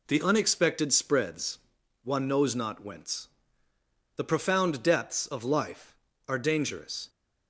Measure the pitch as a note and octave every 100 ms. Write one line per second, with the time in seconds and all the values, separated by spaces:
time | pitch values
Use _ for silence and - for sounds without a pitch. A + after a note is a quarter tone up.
0 | - D3 E3+ G#3+ - - D#3+ - D3 -
1 | - C#3 F#2+ - - - _ _ _ _
2 | A#2 C#3 C3+ C#3 C#3 A#2+ A2+ G2+ G2+ E2
3 | - - - _ _ _ _ _ _ _
4 | _ - - D#3+ - F#3+ F3+ C#3 C#3 C#3+
5 | G#2 - - B2+ A#2 D3 F#2+ - - _
6 | _ _ - C3 C3+ D#3 C#3 F2 - -
7 | - _ _ _